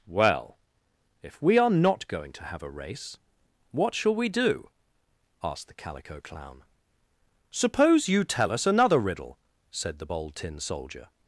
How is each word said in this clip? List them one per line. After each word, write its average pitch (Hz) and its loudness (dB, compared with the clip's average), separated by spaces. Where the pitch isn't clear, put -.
"Well, 85 2
if - -16
we 196 6
are 240 6
not 190 4
going 76 -8
to - -16
have 82 -10
a 71 -10
race, 73 -12
what 165 0
shall 214 0
we 233 -2
do?" 233 0
asked 76 -8
the - -20
Calico 73 -12
Clown. 69 -16
"Suppose 302 4
you 190 2
tell 110 0
us 120 -4
another 202 4
riddle," 73 -4
said 78 -8
the 76 -12
Bold 80 -6
Tin 76 -10
Soldier. 64 -10